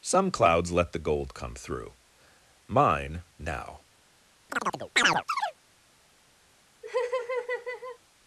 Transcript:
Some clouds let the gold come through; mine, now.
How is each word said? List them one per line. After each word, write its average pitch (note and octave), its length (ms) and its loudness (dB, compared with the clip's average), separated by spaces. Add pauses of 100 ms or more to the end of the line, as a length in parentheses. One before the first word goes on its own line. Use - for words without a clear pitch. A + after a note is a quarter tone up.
Some F#3+ 300 4
clouds F2 400 4
let F2 220 2
the E2 60 -4
gold D2 360 -2
come B1 180 -10
through; A#1+ 400 -10 (720)
mine, E2+ 560 2 (120)
now. D2+ 440 -8 (4000)